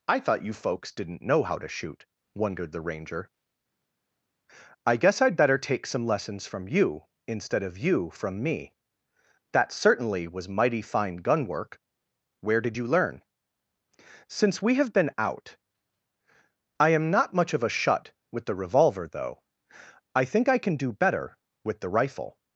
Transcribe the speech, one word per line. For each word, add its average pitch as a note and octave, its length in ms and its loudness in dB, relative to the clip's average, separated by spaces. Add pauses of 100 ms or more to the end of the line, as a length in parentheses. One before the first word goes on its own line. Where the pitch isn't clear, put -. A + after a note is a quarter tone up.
"I A#3+ 120 2
thought A#2 220 0
you G#2 100 -6
folks F#2 400 -4
didn't F2 300 -8
know C#3+ 220 2
how E2+ 160 -4
to - 80 -10
shoot," - 400 -10 (260)
wondered F2+ 380 -4
the E2 100 -8
Ranger. D#2+ 480 -8 (1600)
"I A#2+ 100 4
guess F3+ 240 4
I'd B3 160 4
better C3+ 220 6
take - 300 -4
some A#2+ 180 -2
lessons G#2 400 -2
from F#2+ 220 -10
you A2+ 380 0 (200)
instead A2 380 -2
of F#2 120 -8
you A2 360 0
from G2+ 320 -6
me. A2+ 300 -6 (760)
That B2 220 2
certainly G2+ 560 2
was F2+ 200 -8
mighty A2+ 340 0
fine G2+ 340 -2
gun B2+ 300 0
work. E2+ 340 -8 (600)
Where A2 200 2
did A#2 160 -4
you A#2+ 100 -4
learn?" C3 360 0 (1040)
"Since - 320 2
we A#3+ 140 2
have B3+ 180 0
been E3 240 2
out. - 400 -4 (1200)
I D#3 120 6
am D#3+ 200 2
not A3+ 220 2
much F3 220 2
of A#2+ 80 0
a A2 80 0
shut - 420 0 (180)
with A#2 140 -8
the G#2+ 100 -2
revolver, F#2+ 540 2
though. B1+ 340 -8 (720)
I C3 120 2
think A#3 200 2
I C4 120 4
can E3+ 180 0
do C3 160 -2
better G2+ 460 -2 (260)
with G#2 160 -4
the F#2 80 -6
rifle." G2+ 500 -2 (160)